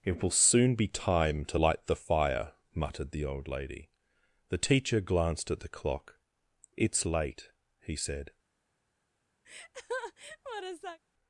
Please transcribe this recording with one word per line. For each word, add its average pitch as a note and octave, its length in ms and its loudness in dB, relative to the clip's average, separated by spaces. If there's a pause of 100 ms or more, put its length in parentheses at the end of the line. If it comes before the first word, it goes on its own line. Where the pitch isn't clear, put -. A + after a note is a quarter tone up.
"It F2+ 200 0
will F2+ 80 2
soon B2 440 6
be A2 120 2
time D#2 580 2
to - 140 -2
light D#2+ 320 4
the D#2+ 100 2
fire," D2 560 0 (220)
muttered D2 380 -6
the D2 120 -2
old C#2 240 -6
lady. C2+ 400 -8 (600)
The F#2 100 -2
teacher C3 420 2
glanced E2+ 500 0
at - 100 -2
the - 80 -12
clock. - 500 -6 (580)
"It's - 300 0
late," D#2+ 440 -2 (300)
he D#2+ 160 -8
said. C#2+ 360 -8 (3000)